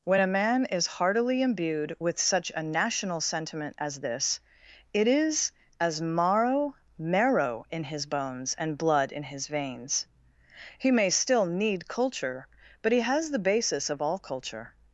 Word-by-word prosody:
When 190 +2 +4
a 190 0 +3
man 235 +6 +3
is 180 -9 +1
heartily 235 +8 +1
imbued 165 -10 -1
with 170 0 -2
such 185 -4 +2
a 160 - -3
national 170 +2 -1
sentiment 155 -2 -3
as 145 -2 -5
this, 115 - 0 0.5
it 210 +2 +3
is 305 +4 +3 0.3
as 165 -2 0
marrow 220 - +2 0.2
marrow 185 - +2
in 165 -1 -5
his 150 0 -5
bones 130 -3 -3
and 155 -2 -3
blood 150 -4 +2
in 145 - -7
his 140 -1 -7
veins. 135 -4 -2 0.7
He 265 0 +3
may 210 -7 +4
still 225 +6 +4
need 185 0 -1
culture, 230 - -3 0.3
but 225 - +2
he 245 - +5
has 285 +6 0
the 270 - 0
basis 195 -6 +1
of 150 0 -5
all 155 +6 -1
culture. 125 - -9
170 Hz, 155 wpm, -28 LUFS, 150-225 Hz, 0.7 s, he